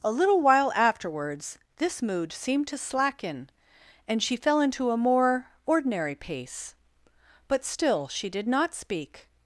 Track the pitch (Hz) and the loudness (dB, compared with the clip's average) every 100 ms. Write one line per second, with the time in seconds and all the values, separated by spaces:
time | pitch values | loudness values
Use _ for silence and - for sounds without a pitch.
0 | 220 233 381 392 285 269 277 - 226 - | -2 2 4 6 6 6 4 4 2 2
1 | 180 151 147 143 - - _ - 339 - | -6 -4 -6 -6 -12 -16 _ -4 -4 -2
2 | 226 180 165 - - 277 294 285 - 262 | -4 -2 -4 -6 -2 0 -2 -6 -4 0
3 | 277 269 - 139 135 _ _ _ - _ | 0 -2 -8 -8 -12 _ _ _ -20 _
4 | - 220 - 240 302 302 285 254 254 233 | -4 -2 -2 0 2 4 2 0 -2 2
5 | 240 254 254 254 - _ - 330 269 190 | 2 4 4 2 -4 _ 0 0 2 -2
6 | 151 143 - 139 123 - - _ _ _ | -4 -6 -8 -8 -8 -14 -14 _ _ _
7 | _ _ _ _ _ 269 - - 311 175 | _ _ _ _ _ -4 -2 -2 2 2
8 | 139 - 202 190 214 262 330 - - 175 | -2 -6 -6 -4 -2 0 -2 -4 -6 -6
9 | 143 - _ _ | -6 -16 _ _